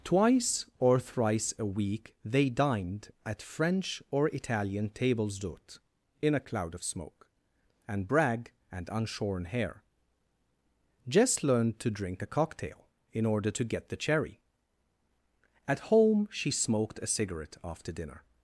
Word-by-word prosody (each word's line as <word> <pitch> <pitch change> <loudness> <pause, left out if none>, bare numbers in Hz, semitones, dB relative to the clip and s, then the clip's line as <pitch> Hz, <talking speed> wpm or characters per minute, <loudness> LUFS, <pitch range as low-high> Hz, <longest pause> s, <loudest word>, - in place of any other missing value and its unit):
Twice 235 +7 +4
or 125 0 +6
thrice 110 -4 0
a 110 - -2
week 105 +2 -4
they 135 +5 +3
dined 105 -7 -1 0.2
at 110 -2 -6
French 175 +3 -1
or 145 +2 +3
Italian 105 -6 -3
tables 110 -3 0
d'hôte 95 -5 -11 0.4
in 150 0 +4
a - - +2
cloud 105 -9 -6
of 90 -1 -12
smoke, - - -7 0.6
and 100 -2 -5
brag 120 -7 +2 0.2
and 90 -2 -9
unshorn 105 -4 -3
hair. 105 +3 -4 1.2
Jess 230 - +5
learned 115 -5 +3
to 120 - -1
drink 100 -4 -6
a - - -6
cocktail - - -3 0.2
in 110 0 -1
order 105 -1 +1
to 125 +4 -1
get 115 - -5
the - - -7
cherry. - - 0 1.3
At 140 +8 -2
home 220 -1 +7
she 145 - -2
smoked 110 -4 +1
a 110 - -8
cigarette 90 -9 -2
after - - -9
dinner. - - -11
115 Hz, 140 wpm, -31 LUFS, 105-140 Hz, 1.3 s, home